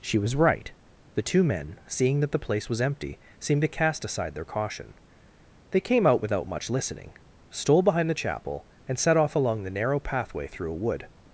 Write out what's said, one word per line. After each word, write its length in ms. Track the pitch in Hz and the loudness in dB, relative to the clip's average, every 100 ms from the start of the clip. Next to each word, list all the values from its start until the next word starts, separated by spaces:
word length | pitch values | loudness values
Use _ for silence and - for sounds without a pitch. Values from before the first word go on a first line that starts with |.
She 160 | - 110 | 0 0
was 180 | 104 | 0
right. 380 | 135 160 - - - - - - | 2 2 2 -6 -18 -20 -20 -6
The 80 | - | -6
two 220 | - 180 | 2 4
men, 360 | 170 90 73 - - | 4 0 -4 -14 -12
seeing 320 | - 127 143 | 0 2 2
that 120 | 143 | 0
the 80 | 147 | -2
place 280 | - 107 - | -2 -4 -2
was 140 | 113 | -2
empty, 380 | 131 143 69 - - - | 0 -2 -8 -10 -18 -12
seemed 220 | - 147 | 0 2
to 60 | 156 | 2
cast 360 | - 160 151 | 2 0 0
aside 320 | 107 - 82 | -6 -4 -6
their 100 | 73 | -6
caution. 500 | 85 - 107 - 53 - - - - - - - - | -6 -4 -4 -6 -14 -18 -20 -20 -20 -20 -20 -20 -2
They 80 | 190 | -2
came 280 | - 247 175 | 2 4 6
out 140 | 123 | 4
without 260 | 107 98 85 | 2 -2 -2
much 220 | 82 - | -6 -4
listening, 460 | 117 - - - - - - - | -4 -4 -10 -14 -20 -20 -20 -16
stole 320 | - - 160 | -4 4 6
behind 280 | 190 170 165 | 6 2 0
the 60 | 165 | -2
chapel, 520 | 110 65 - 71 - - - | -4 -4 -6 -10 -12 -18 -8
and 100 | 127 | 0
set 200 | 170 160 | 4 4
off 180 | 151 151 | 4 2
along 280 | 131 110 | 0 0
the 60 | 95 | -4
narrow 300 | 98 120 143 | -2 -2 -2
pathway 480 | - 131 113 82 71 | -2 -4 -4 -6 -8
through 240 | - 82 | -6 -6
a 40 | 82 | -2
wood. 320 | 113 76 - - - | -2 -4 -8 -20 -20